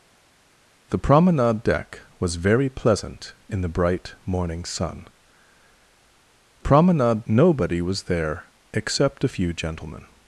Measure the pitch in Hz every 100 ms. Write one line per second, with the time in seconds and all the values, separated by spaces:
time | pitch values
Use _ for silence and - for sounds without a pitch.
0 | _ _ _ _ _ _ _ _ _ 95
1 | - 143 180 160 117 110 - 82 - -
2 | - _ 92 85 95 113 135 - 123 98
3 | 69 64 - - - 101 90 85 87 90
4 | - - - 92 87 82 85 - 87 -
5 | - _ _ _ _ _ _ _ _ _
6 | _ _ _ _ _ _ - 143 180 165
7 | 120 110 - 110 180 147 82 87 85 95
8 | - 87 78 76 - _ _ 107 - -
9 | 139 - 135 - 87 82 80 80 78 -
10 | - _